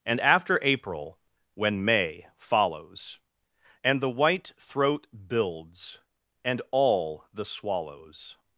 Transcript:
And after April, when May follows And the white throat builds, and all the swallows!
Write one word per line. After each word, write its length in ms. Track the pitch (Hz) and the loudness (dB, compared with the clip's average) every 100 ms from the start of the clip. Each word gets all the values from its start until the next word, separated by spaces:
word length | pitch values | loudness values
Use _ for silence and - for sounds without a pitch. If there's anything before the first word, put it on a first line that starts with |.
And 140 | - 120 | -2 2
after 400 | 135 180 - 185 | 4 4 4 0
April, 580 | 139 131 101 80 73 - _ _ _ | 2 0 -2 -8 -8 -16 _ _ _
when 320 | - 104 98 | -2 0 2
May 420 | 101 110 85 85 - _ | 2 2 2 -6 -20 _
follows 800 | - 110 95 78 80 92 - - _ _ _ _ _ _ | 0 4 4 0 -14 -18 -18 -18 _ _ _ _ _ _
And 180 | 127 139 | 0 2
the 80 | 135 | 0
white 440 | 120 151 185 - _ | 2 2 2 -8 _
throat 480 | - 139 139 147 _ 110 95 | -10 0 2 0 _ -20 -4
builds, 720 | 117 98 82 82 87 - - _ _ _ _ | 0 0 -4 -14 -18 -18 -18 _ _ _ _
and 180 | 123 123 - | -4 -4 -2
all 540 | 131 135 98 80 78 _ | 2 2 2 -2 -10 _
the 120 | 107 | -12
swallows! 920 | 104 - 104 92 78 71 78 78 - - _ | -10 -8 -6 -6 -6 -14 -20 -20 -20 -20 _